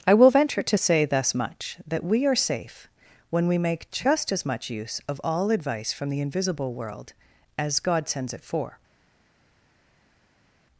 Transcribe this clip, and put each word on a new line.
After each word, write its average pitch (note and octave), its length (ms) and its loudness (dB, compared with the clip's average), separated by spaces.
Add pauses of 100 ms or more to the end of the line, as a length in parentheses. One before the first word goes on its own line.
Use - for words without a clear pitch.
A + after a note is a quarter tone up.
I F#3+ 80 8
will B3 160 10
venture C4+ 340 4
to - 140 0
say D#3+ 300 4
thus C#3 280 0
much, - 440 -6 (100)
That D#3+ 160 -4
we A3+ 240 0
are C4+ 80 2
safe, - 520 -4 (420)
when E3+ 180 2
we F3 100 2
make E3+ 340 -4
just - 400 0
as F#3+ 140 -4
much B2+ 240 -6
use A2 400 -8
of C#3 140 -6
all F3 260 0
Advice C#3 420 -2
from C#3+ 180 -6
the C#3+ 120 -2
invisible C#3+ 540 -4
World, A#2 380 -10 (440)
as D3 220 -2
God E3 280 -2
sends B2+ 260 -6
it - 100 -12
for. - 340 -6 (2000)